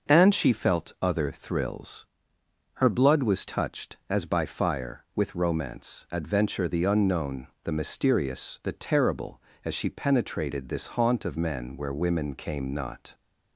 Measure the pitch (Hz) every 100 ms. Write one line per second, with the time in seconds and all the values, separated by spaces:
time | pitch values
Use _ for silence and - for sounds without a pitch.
0 | - 151 190 - 135 110 107 85 - -
1 | 92 80 73 - - 82 62 50 - -
2 | - _ _ _ _ _ _ - 127 101
3 | 135 151 117 92 - - 76 - - -
4 | _ 98 82 87 78 - 92 71 64 60
5 | _ - 101 85 87 80 65 55 - -
6 | - 85 80 101 104 - 87 85 90 104
7 | 98 87 73 67 69 _ - 78 76 -
8 | 135 113 69 65 - - 98 - - 147
9 | 117 73 53 - _ _ 82 - 95 -
10 | 139 135 101 - 76 69 67 71 - -
11 | 117 123 92 73 82 67 62 67 69 71
12 | 87 85 73 67 - 73 67 71 62 57
13 | - - _ _ _